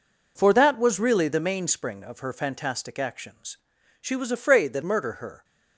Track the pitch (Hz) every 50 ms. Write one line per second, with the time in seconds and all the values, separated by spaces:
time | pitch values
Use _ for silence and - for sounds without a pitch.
0 | _ _ _ _ _ _ _ - 196 202 196 240 277 294 - 220 233 240 202 185
1 | 214 254 240 190 165 147 135 160 156 185 190 190 180 160 - - - 123 101 98
2 | 95 104 120 - 139 131 123 - 147 139 131 - - 135 123 - - 127 - -
3 | 135 123 - - - 107 _ _ _ - - _ _ _ _ _ _ _ _ _
4 | - - 262 254 262 226 247 240 - 302 277 226 160 131 113 139 151 180 214 208
5 | 143 117 104 - 120 101 - - _ _ _ _ _ _ _